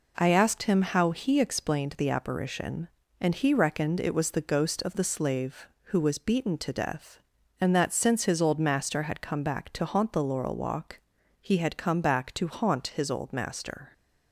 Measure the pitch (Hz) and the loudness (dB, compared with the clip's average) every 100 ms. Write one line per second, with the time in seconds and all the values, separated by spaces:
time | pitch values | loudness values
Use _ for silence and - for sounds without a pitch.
0 | _ - 175 175 220 - - 190 185 185 | _ 2 4 6 4 2 2 4 4 2
1 | 170 170 - 285 247 - - 147 143 - | 2 0 0 2 2 -2 -2 0 -2 -2
2 | 139 131 - 127 131 - - 135 170 _ | 0 0 -2 -6 -6 -6 -6 -6 -8 _
3 | _ _ 180 170 269 277 156 - 160 175 | _ _ -2 2 2 4 2 2 -2 0
4 | - 160 160 160 - 143 160 - - - | 0 0 0 -2 0 0 0 -2 -6 -2
5 | 185 - 151 131 131 - - _ - 185 | -4 -2 -2 -2 -4 -10 -20 _ -2 0
6 | 151 147 - 247 214 156 - 135 - - | 2 0 0 0 0 -4 -4 -4 -4 -6
7 | - - _ _ _ _ 185 180 170 - | -14 -20 _ _ _ _ 4 4 2 2
8 | 233 233 - 165 160 151 156 139 - 147 | 2 2 0 2 2 4 2 0 -2 -4
9 | 151 - - 151 143 135 - - 165 196 | -4 -8 -6 -4 -4 -6 -8 -6 -2 0
10 | 220 170 139 131 - - 120 135 - - | 0 0 0 -2 -2 -4 -4 -6 -8 -20
11 | _ _ _ _ - 185 165 - 185 165 | _ _ _ _ 0 0 0 -2 -2 0
12 | 160 127 - - 170 - 220 135 - - | 2 0 -2 -6 -6 0 0 0 -2 -4
13 | 139 127 - 135 - - - - 135 _ | -2 -4 -4 -6 -6 -8 -10 -12 -18 _
14 | _ _ _ | _ _ _